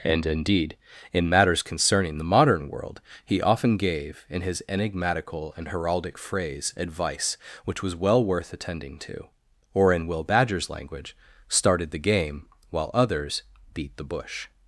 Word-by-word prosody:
And, 80 0 +2
indeed, 80 +1 +1 0.4
in 85 -1 +2
matters 90 -2 +6
concerning 85 -1 +2
the 80 - -6
modern 70 -3 +5
world, - - -11 0.2
he - - 0
often 115 0 +3
gave, 80 -6 -3
in 90 - -5
his 90 -1 -4
enigmatical 90 -6 -3
and 85 - -10
heraldic 90 -1 -3
phrase, - - -4
advice 85 0 -2 0.3
which - - -5
was 90 -3 -4
well 105 +7 +4
worth 90 -4 -2
attending 75 -6 -9
to, - - -12 0.5
or, 95 -1 +6
in 85 -2 -1
Will 80 -2 -4
Badger's - - +2
language, - - -12 0.3
started 85 -4 +4
the 80 - -6
game 80 -5 0 0.2
while 80 -2 -3
others 115 - +1 0.3
beat 70 - -9
the 75 - -10
bush. - - -8
85 Hz, 150 wpm, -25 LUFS, 80-95 Hz, 0.5 s, matters